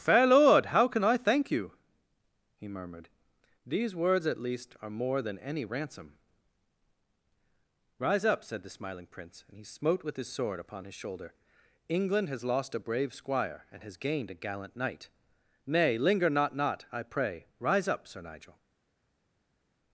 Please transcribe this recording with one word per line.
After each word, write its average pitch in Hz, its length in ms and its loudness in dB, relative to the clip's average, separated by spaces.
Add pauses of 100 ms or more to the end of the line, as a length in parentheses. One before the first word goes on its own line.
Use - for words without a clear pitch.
"Fair 226 240 6
lord, 254 400 8 (120)
how 240 100 8
can 226 160 0
I 220 120 4
thank 262 360 2
you?" 104 220 -2 (800)
he 107 120 -14
murmured. 90 400 -10 (600)
"These 196 280 -2
words 175 300 2
at 143 140 0
least 123 420 -6
are 107 80 -10
more 127 320 -2
than 104 160 -6
any 147 260 -6
ransom." 101 540 -10 (1800)
"Rise 180 260 0
up!" 214 180 2
said 101 200 -8
the 95 80 -14
smiling 92 340 -10
Prince, - 420 -16
and 101 120 -20
he 107 40 -18
smote 165 400 -2
with 156 140 -6
his 127 100 -8
sword 104 320 -4
upon 92 260 -12
his 98 100 -14
shoulder. 92 400 -10 (520)
"England 190 420 0
has 123 140 -6
lost 123 300 -2
a 120 60 -4
brave 120 360 -2
Squire, 107 580 -4
and 101 120 -16
has 101 140 -14
gained 139 320 -4
a 87 100 -14
gallant 101 340 -8
knight. 120 360 -6 (560)
Nay, 143 320 2
linger 175 320 4
not 143 260 2
not, 139 380 -2
I 117 80 -4
pray! 107 460 -4 (120)
Rise 165 260 0
up, - 220 -4
Sir 95 140 -14
Nigel!" 80 360 -16 (1400)